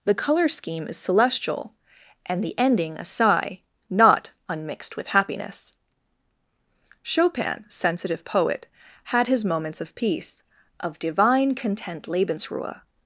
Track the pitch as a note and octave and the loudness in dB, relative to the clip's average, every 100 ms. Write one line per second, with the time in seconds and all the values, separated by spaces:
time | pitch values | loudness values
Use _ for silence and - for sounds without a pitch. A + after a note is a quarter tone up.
0 | - G3+ - D#4+ E4 - - E3 D#3 - | 0 0 2 2 2 0 -6 -8 -4 -2
1 | - F#3+ B3 - - - - _ _ _ | 2 4 4 2 -2 -4 -8 _ _ _
2 | _ _ - F3+ E3 - C4 A#3 D#3+ - | _ _ -6 -4 -4 0 2 2 0 -6
3 | - - A3+ E3+ - F#3 _ _ _ F#3+ | -8 2 4 4 0 -12 _ _ _ 6
4 | A3+ - - _ - D#3+ D#3 - - - | 6 6 -2 _ -10 -8 -8 -8 -10 -10
5 | - G3 G3 - - - - _ _ _ | 2 2 2 -8 -10 -12 -16 _ _ _
6 | _ _ _ _ _ _ _ _ _ _ | _ _ _ _ _ _ _ _ _ _
7 | - - F4 - - - - - F3 F3 | -2 2 2 2 -6 -6 -8 -2 -2 -2
8 | E3+ E3 - G3+ E3 - - _ - - | -4 -6 -2 0 0 -2 -10 _ -20 -20
9 | - A#3+ A#3+ B3+ G#3 D#3+ D#3+ D#3+ D#3+ - | -2 0 2 2 2 -2 -2 -6 -8 -4
10 | A#3 D#3 - - _ _ _ _ F3 D3+ | -2 -2 -4 -8 _ _ _ _ -10 -4
11 | D#3+ E3 A3 C4 C4+ C4 A3 G3+ - E3+ | -4 2 4 4 2 0 -2 -4 -6 -12
12 | - F3 F#3+ D#3 - - - - _ _ | -4 0 0 -2 -6 -6 -8 -10 _ _